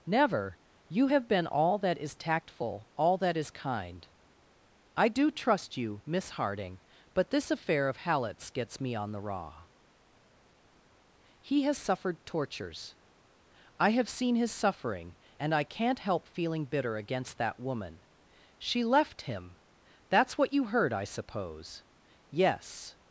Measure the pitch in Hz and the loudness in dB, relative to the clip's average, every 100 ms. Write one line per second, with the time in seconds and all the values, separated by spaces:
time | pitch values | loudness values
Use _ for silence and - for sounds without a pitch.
0 | - 226 285 135 98 - _ _ _ 170 | 2 4 4 2 -2 -8 _ _ _ 2
1 | 269 285 240 190 165 - 165 202 196 170 | 6 4 4 2 2 2 2 4 2 0
2 | 147 - - 160 - - 117 101 - - | -4 -6 0 0 0 -6 -6 -6 -10 2
3 | 160 185 180 160 147 - 139 113 90 90 | 2 4 2 0 -4 -6 -4 -4 -4 -12
4 | - _ _ _ _ _ _ _ _ - | -18 _ _ _ _ _ _ _ _ 2
5 | 220 233 302 - - 202 - - 113 104 | 2 4 2 2 2 2 0 -4 -4 -6
6 | - 175 - - 110 101 92 92 _ - | -2 -4 -4 -2 -2 -2 -8 -12 _ -20
7 | _ - - 285 - 302 - 151 139 - | _ 0 2 0 0 -4 0 2 2 -2
8 | 175 151 113 90 - - 117 - 131 113 | 0 0 0 -6 -8 -6 -6 -4 -4 -4
9 | 104 104 104 95 80 76 82 _ _ _ | -4 -6 -6 -6 -8 -16 -20 _ _ _
10 | _ _ _ _ _ _ _ _ _ _ | _ _ _ _ _ _ _ _ _ _
11 | _ _ _ _ - 285 269 285 - 185 | _ _ _ _ 0 2 2 0 0 0
12 | 185 170 - 170 139 - 90 78 - - | -2 -4 -4 -4 -4 -6 -10 -10 -16 -18
13 | _ _ _ _ _ - - - 190 233 | _ _ _ _ _ -20 -20 0 2 4
14 | 240 - 247 233 233 - 208 - 123 92 | 0 -2 2 2 0 2 0 2 -4 -4
15 | 85 - - - 151 156 147 - 233 262 | -8 -16 -20 -6 0 0 0 0 0 0
16 | 202 170 - - 165 160 139 147 123 107 | 0 0 -2 -4 -2 -2 -2 -2 -2 -4
17 | 104 127 127 - 113 - 127 120 90 82 | -4 -4 -4 -2 -2 -2 -6 -6 -8 -12
18 | _ _ _ - - _ - 240 226 269 | _ _ _ -20 -20 _ -4 -2 4 4
19 | 302 - - 101 90 90 _ _ _ - | 4 -6 -8 -8 -10 -20 _ _ _ -20
20 | _ 190 262 - 277 277 226 226 156 104 | _ 2 2 2 2 2 0 2 2 0
21 | 101 - - 110 90 78 85 - _ _ | -4 -8 -8 -8 -6 -10 -14 -18 _ _
22 | _ _ _ 143 185 113 - - - - | _ _ _ 2 2 2 -8 -14 -14 -18
23 | _ | _